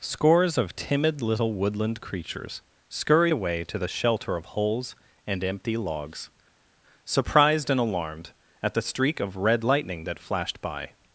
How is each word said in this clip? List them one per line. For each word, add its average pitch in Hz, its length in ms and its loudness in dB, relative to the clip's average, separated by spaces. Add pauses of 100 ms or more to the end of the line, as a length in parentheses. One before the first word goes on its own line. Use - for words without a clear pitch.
Scores 165 540 4
of 104 180 0
timid 147 460 0
little 110 320 0
woodland 104 480 0
creatures - 640 -8 (260)
scurried 170 460 2
away 87 320 0
to - 160 -6
the 90 80 0
shelter 107 500 0
of 82 80 -6
holes 110 500 -2 (300)
and 95 180 -2
empty 98 320 -2
logs, 80 540 -6 (760)
surprised 147 640 4
and 135 100 2
alarmed 82 520 -2 (320)
at 107 100 0
the 113 80 2
streak - 400 -2
of 95 160 -4
red 110 260 4
lightning 92 440 0
that 87 160 -6
flashed - 400 -4
by. 73 300 -6 (240)